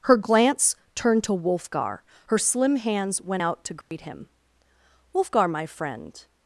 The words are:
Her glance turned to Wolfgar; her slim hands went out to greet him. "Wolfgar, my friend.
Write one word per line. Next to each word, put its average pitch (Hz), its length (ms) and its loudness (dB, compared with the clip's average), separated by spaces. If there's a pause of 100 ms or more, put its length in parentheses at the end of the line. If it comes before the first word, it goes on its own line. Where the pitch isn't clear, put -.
Her 254 120 8
glance 226 580 2 (200)
turned 226 300 2
to 202 120 0
Wolfgar; 160 600 -4 (280)
her 220 120 0
slim 269 380 2
hands 202 440 -2
went 185 220 -4
out 170 240 -2
to - 80 -12
greet 160 300 -14
him. - 260 -16 (840)
"Wolfgar, 240 360 2
my 160 140 -4
friend. 127 640 -10 (200)